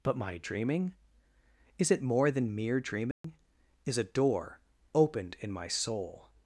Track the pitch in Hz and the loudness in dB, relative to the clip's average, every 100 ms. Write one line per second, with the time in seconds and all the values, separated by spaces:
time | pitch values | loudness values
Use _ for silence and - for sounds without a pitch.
0 | 135 127 95 87 - 98 117 165 185 - | -2 -2 -4 -8 -6 -2 0 0 -2 -6
1 | _ _ _ _ _ _ _ - 180 185 | _ _ _ _ _ _ _ -2 2 2
2 | 131 120 143 135 117 104 113 127 - 104 | 4 4 4 2 0 -2 0 0 -2 -4
3 | 117 - 165 - _ _ _ _ - 120 | -4 -6 -12 -14 _ _ _ _ -4 -2
4 | 110 - 135 98 - - _ _ _ 151 | 0 2 2 2 -4 -16 _ _ _ 4
5 | 156 117 90 - 104 95 85 - - 110 | 4 2 -8 -8 -6 -6 -4 -4 -2 -4
6 | 87 - - _ | -6 -10 -20 _